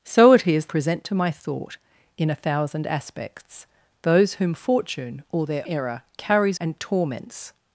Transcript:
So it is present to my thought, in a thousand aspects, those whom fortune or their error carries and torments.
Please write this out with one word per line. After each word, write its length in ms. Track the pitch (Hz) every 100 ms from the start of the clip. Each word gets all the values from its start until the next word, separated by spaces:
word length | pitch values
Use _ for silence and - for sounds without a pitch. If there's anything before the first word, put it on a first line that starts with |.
So 300 | - - 240
it 140 | 262 185
is 200 | 156
present 380 | 156 160 143 170
to 100 | -
my 160 | 190 175
thought, 480 | 147 - 135 - - _ _ _ -
in 100 | 156
a 60 |
thousand 520 | 147 160 147 147 156 151
aspects, 800 | 147 - - 104 - - - - _ _ _
those 320 | 165 170 196
whom 180 | - 180
fortune 720 | 160 - 254 - - 123 139 -
or 160 | 170 151
their 200 | 147
error 400 | - 156 127 120 _ -
carries 420 | - 208 202 180
and 180 | 165 156
torments. 720 | - 190 160 123 - - - _ _